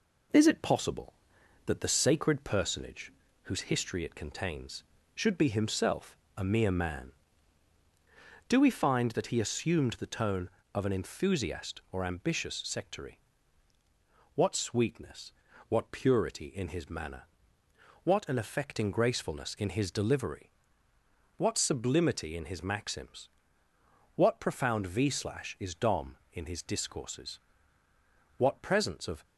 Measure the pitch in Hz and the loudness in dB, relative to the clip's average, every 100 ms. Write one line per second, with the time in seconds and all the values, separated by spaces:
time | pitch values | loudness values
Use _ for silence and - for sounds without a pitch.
0 | _ _ _ 285 311 - - 131 - - | _ _ _ 8 8 4 0 2 2 -4
1 | - _ _ _ _ _ - - - - | -12 _ _ _ _ _ -2 -2 0 2
2 | 123 147 - 147 - 101 85 - 65 - | 4 4 2 0 0 0 0 -4 -10 -14
3 | - _ _ _ - 98 - 160 - 90 | -18 _ _ _ -6 -6 -2 -4 -2 -6
4 | 80 - 76 - 95 71 64 - _ _ | -6 -8 -10 -6 -6 -6 -12 -16 _ _
5 | _ - 226 180 147 107 110 - - 80 | _ -2 -2 2 2 2 0 0 0 0
6 | - - _ - 95 113 104 90 85 69 | -6 -20 _ -4 0 4 4 2 0 -4
7 | 64 _ _ _ _ _ _ _ _ _ | -12 _ _ _ _ _ _ _ _ _
8 | _ - - - _ 254 277 - 147 127 | _ -20 -20 -20 _ 6 6 6 2 4
9 | 120 113 - 117 104 - 156 170 127 - | 2 0 0 0 0 -2 2 4 2 0
10 | - - 110 95 90 _ _ 101 98 95 | -8 -2 0 0 -4 _ _ -2 0 -2
11 | 92 - 190 175 90 65 - - _ 95 | -4 -2 0 0 -2 -4 -10 -14 _ -4
12 | 90 90 170 165 - - - 117 - - | -4 -2 -4 -4 -6 -8 -8 -8 -8 -14
13 | 67 - _ _ _ _ _ _ _ _ | -14 -16 _ _ _ _ _ _ _ _
14 | _ _ _ - 185 - - 120 113 - | _ _ _ 0 2 0 -2 0 0 -2
15 | - - - _ _ - - 110 - - | -18 -18 -20 _ _ -20 -2 -2 -2 -2
16 | 135 120 80 - 73 98 87 92 78 82 | 2 2 0 -6 -10 -8 -6 -8 -8 -8
17 | 78 65 - _ _ _ _ _ - - | -8 -12 -18 _ _ _ _ _ -20 -6
18 | - 202 - 127 104 - 135 - 104 95 | 0 0 2 -2 -2 -6 -4 -2 -2 2
19 | 120 123 - 73 64 - 101 87 95 - | 2 0 -6 -8 -10 -6 -4 -2 -2 -2
20 | 104 139 98 69 - _ _ _ _ _ | 0 0 -2 -8 -16 _ _ _ _ _
21 | _ _ _ _ 196 - - 135 120 147 | _ _ _ _ -2 0 0 0 2 4
22 | 160 - 78 82 78 87 92 101 - - | 4 0 -6 -8 -6 -6 -4 -4 -4 -10
23 | 64 - - _ _ _ _ _ _ _ | -10 -16 -20 _ _ _ _ _ _ _
24 | _ - 175 - 185 - 127 110 92 92 | _ 4 4 4 -4 0 0 0 0 0
25 | 143 - - 87 - - 95 87 117 90 | 0 0 -6 -10 -12 -8 -8 0 2 2
26 | 67 - _ 90 82 87 - 101 - 80 | -2 -14 _ -10 -8 -8 -6 -6 -6 -10
27 | 67 - 69 - _ _ _ _ _ _ | -10 -12 -14 -16 _ _ _ _ _ _
28 | _ _ _ _ 127 - - 196 190 - | _ _ _ _ 4 4 0 2 2 -4
29 | - 80 - | -8 -8 -10